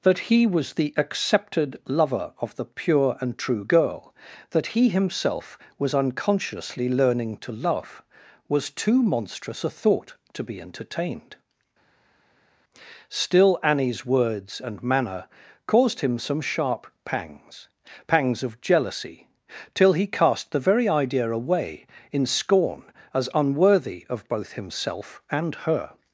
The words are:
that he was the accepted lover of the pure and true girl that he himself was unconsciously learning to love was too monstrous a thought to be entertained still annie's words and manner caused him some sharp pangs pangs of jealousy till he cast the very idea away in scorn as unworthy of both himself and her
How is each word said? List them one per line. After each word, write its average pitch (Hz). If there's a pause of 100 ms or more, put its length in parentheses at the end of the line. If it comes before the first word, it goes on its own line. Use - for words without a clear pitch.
that 185
he 233
was 175
the 151
accepted -
lover 131
of -
the 113
pure 139
and 123
true 110
girl 110 (340)
that 160
he 240
himself 170 (180)
was 139
unconsciously 131
learning 123
to -
love 117 (460)
was 147
too 247
monstrous 120
a 156
thought - (180)
to 123
be 101
entertained 113 (1700)
still 185
annie's 135
words 113
and 110
manner 113 (400)
caused 240
him 123
some 147
sharp 135 (180)
pangs 80 (380)
pangs 135
of 113
jealousy - (440)
till 190
he 190
cast -
the 143
very 214
idea 131
away 117 (240)
in 139
scorn 127 (320)
as 131
unworthy 143
of 120
both 107
himself - (100)
and 156 (100)
her 135 (200)